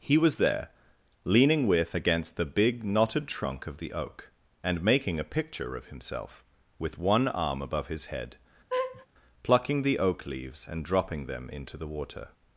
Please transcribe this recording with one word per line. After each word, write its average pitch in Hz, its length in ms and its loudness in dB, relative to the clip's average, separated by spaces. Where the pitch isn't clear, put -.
He 143 140 4
was 160 200 4
there: 62 320 2
leaning 131 420 6
with 85 260 4
against 82 420 0
the 76 180 -2
big 117 300 2
knotted 110 440 0
trunk - 400 -6
of 73 100 -10
the 78 160 -8
oak, - 380 -8
and 87 180 -2
making 101 380 2
a - 140 -6
picture 65 420 -6
of 60 100 -10
himself, - 580 -10
with 78 180 -4
one 104 300 2
arm 71 340 -2
above 69 260 -4
his 80 200 -4
head, 62 300 -10
plucking 135 400 2
the 139 160 2
oak 92 300 0
leaves 65 400 -8
and 78 180 -6
dropping 85 400 0
them 64 240 -8
into 69 260 -10
the 78 120 -8
water. 73 420 -8